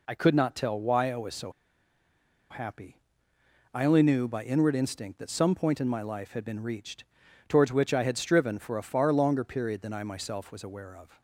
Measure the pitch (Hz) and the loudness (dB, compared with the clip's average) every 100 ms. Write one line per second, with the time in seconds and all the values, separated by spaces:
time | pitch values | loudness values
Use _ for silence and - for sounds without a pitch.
0 | - 120 165 147 127 - 123 107 110 123 | -10 2 4 4 0 -2 -4 -4 0 2
1 | 131 123 107 - 101 - _ _ _ _ | 0 -4 -10 -10 -14 -16 _ _ _ _
2 | _ _ _ _ _ - 113 - 92 _ | _ _ _ _ _ -10 -10 -10 -20 _
3 | _ _ _ _ _ _ _ 123 139 160 | _ _ _ _ _ _ _ -2 4 6
4 | 151 131 123 113 113 139 156 131 131 - | 6 4 0 -6 -2 2 2 2 -2 -4
5 | 101 - 110 - 165 185 160 147 127 117 | -12 -12 -10 0 2 2 0 0 -2 -2
6 | 107 104 101 120 107 107 113 110 - - | -6 -8 -8 -8 -8 -8 -6 -8 -10 -18
7 | - _ _ - _ 151 135 131 135 135 | -20 _ _ -20 _ 4 6 4 2 0
8 | 123 120 - 170 127 104 - 110 - 131 | 0 -2 4 4 4 -6 -6 -8 -2 0
9 | 147 143 143 139 120 135 113 104 107 107 | 2 4 2 0 -2 -4 -4 -4 -6 -8
10 | 104 98 - 101 - 104 101 98 95 90 | -8 -8 -8 -8 -10 -14 -12 -12 -14 -18
11 | 87 _ | -20 _